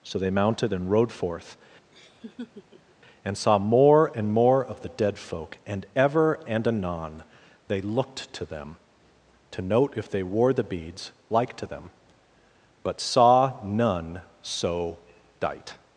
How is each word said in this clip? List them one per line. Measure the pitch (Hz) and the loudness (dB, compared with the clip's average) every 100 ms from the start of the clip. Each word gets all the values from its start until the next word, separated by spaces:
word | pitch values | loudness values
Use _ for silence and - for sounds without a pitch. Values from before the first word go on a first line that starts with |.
So | - 98 | -6 -2
they | 95 | 0
mounted | 98 104 113 113 | 2 2 2 -2
and | 92 90 | -2 2
rode | 107 117 | 2 2
forth, | - 90 82 - - - - _ - - _ 220 - 233 208 _ - _ _ - _ | 0 -6 -6 -14 -20 -20 -20 _ -20 -20 _ -20 -16 -16 -18 _ -20 _ _ -20 _
and | 98 101 | -8 -2
saw | 117 104 | 2 4
more | 104 120 143 151 156 | 4 6 8 6 4
and | 117 107 | 0 0
more | 110 120 135 | 4 4 4
of | 123 104 | 0 -10
the | 98 | -12
dead | - 104 98 | -2 -2 -2
folk; | - 85 80 - | -10 -10 -12 -16
and | - 101 92 | -10 -10 -4
ever | 135 139 156 156 - 123 | 0 2 2 0 0 -4
and | 110 117 | -2 0
anon | 113 90 85 80 78 - - - _ - | 0 -4 -6 -8 -12 -20 -20 -20 _ -6
they | 98 | -4
looked | 98 113 127 - - | -2 -4 -4 -10 -14
to | - | -12
them | 82 78 73 85 _ _ _ _ _ _ _ | -12 -10 -12 -16 _ _ _ _ _ _ _
to | - | -8
note | 92 110 139 113 | 0 2 2 -2
if | - | -6
they | 101 | -6
wore | 92 104 127 | -2 0 2
the | 127 | 2
beads | 101 90 82 87 - _ _ | -2 -6 -8 -14 -18 _ _
like | 113 127 - | -2 -2 -8
to | |
them | 101 71 87 _ _ _ _ _ _ _ _ _ | -12 -12 -16 _ _ _ _ _ _ _ _ _
but | 92 - | -8 -6
saw | - 135 120 127 131 123 | 0 6 8 8 4 -2
none | 98 104 117 87 82 87 - _ | -4 0 0 0 -6 -12 -16 _
so | - - 92 87 85 82 - _ _ _ | -12 -6 -4 -2 -4 -8 -20 _ _ _
dight. | 78 76 - - _ | -6 -6 -16 -20 _